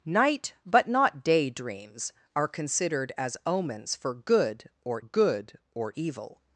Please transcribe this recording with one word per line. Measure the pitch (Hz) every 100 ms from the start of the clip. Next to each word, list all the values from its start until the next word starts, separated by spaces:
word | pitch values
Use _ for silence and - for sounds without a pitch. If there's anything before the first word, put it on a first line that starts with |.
Night, | 160 190 285 294 - _
but | 180 226 -
not | 254 277 143
day | 165 160 135
dreams, | 123 123 98 104 113 - _ _
are | 147 147
considered | - 151 - 175 147 131 -
as | 127 -
omens | - 185 156 107 110
for | - 135
good | 123 - 226 127 110 - _
or | 123 120
good | 117 214 202 104 107 - _
or | 117 110 147
evil. | 160 120 104 - _